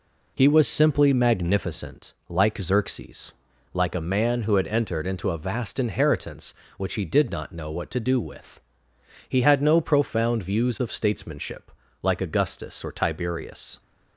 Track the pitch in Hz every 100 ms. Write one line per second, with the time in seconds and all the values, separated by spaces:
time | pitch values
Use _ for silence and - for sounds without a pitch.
0 | _ _ _ - 135 151 147 - 156 147
1 | 143 131 120 104 85 101 90 - 69 65
2 | - _ _ 85 107 - 85 101 101 -
3 | - - - _ _ _ _ 87 90 87
4 | 82 98 117 120 110 101 87 113 110 82
5 | 82 95 104 82 85 113 113 - 120 90
6 | 147 107 - 76 - - - - 95 -
7 | 90 143 131 82 76 82 78 78 82 127
8 | 113 131 80 67 - - _ _ _ _
9 | _ - _ 131 127 143 147 165 156 143
10 | 143 113 117 117 92 104 123 113 120 -
11 | 107 104 - 73 - - - - _ _
12 | 95 92 87 101 92 - - - 78 -
13 | 85 78 87 82 62 - - - _ _
14 | _